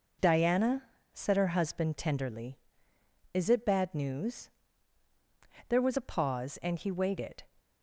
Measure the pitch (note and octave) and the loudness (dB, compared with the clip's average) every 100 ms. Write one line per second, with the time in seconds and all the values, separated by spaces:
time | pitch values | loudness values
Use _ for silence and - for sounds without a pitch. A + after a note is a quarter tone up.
0 | _ _ F3 E3 E3 F3+ A3+ C4+ - _ | _ _ 4 4 4 4 2 0 -4 _
1 | _ - - G3 F#3 F3 D#3+ - D#3+ D#3 | _ -8 0 2 2 2 -2 0 -2 0
2 | E3 C#3 C3 A2+ A#2+ C3+ _ _ _ _ | -2 -2 -4 -6 -10 -12 _ _ _ _
3 | _ _ - F#3 F3 A#3+ A#3 F#3+ F#3 F3+ | _ _ -6 -4 2 2 4 0 0 -2
4 | C#3 C3 G#3+ - - _ _ _ _ _ | -4 -4 -6 -8 -20 _ _ _ _ _
5 | _ _ _ _ - - - A#3+ B3+ B3 | _ _ _ _ -20 -20 0 2 2 0
6 | - - C#3+ B2+ C3+ - F3 F3 G3+ F3+ | -2 0 0 0 -6 -6 -4 -2 -4 -2
7 | F#3+ G3 A#2+ - - _ _ _ | -2 -2 -6 -12 -20 _ _ _